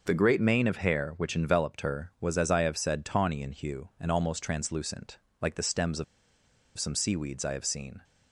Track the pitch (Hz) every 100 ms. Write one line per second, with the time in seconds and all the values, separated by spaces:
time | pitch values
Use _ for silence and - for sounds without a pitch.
0 | - 87 107 139 110 117 120 95 95 76
1 | 71 85 82 85 78 87 76 - 73 69
2 | 85 _ 87 82 82 87 82 78 - 76
3 | 73 101 92 73 69 71 76 69 - _
4 | 85 85 85 80 - 80 73 80 76 -
5 | - - _ _ 82 - - - 85 78
6 | 78 _ _ _ _ _ _ - 80 73
7 | - 90 73 69 71 69 - 73 67 92
8 | _ _ _